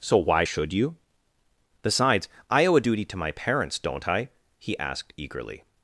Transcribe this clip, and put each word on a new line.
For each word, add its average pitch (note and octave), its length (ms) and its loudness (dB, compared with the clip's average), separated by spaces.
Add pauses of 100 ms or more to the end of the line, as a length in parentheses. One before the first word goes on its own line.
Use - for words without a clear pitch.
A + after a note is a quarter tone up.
So - 140 4
why E2 280 4
should D#2+ 300 -2
you?" C3 220 0 (880)
"Besides, A2+ 460 2 (200)
I C#3+ 160 4
owe F3+ 120 4
a C3+ 40 8
duty A2+ 260 2
to - 120 -10
my D#2+ 140 -2
parents, A#2+ 480 -4
don't C#2+ 280 -4
I?" G#2 220 0 (300)
he - 180 -6
asked C2+ 380 -8
eagerly. B1+ 480 -10 (220)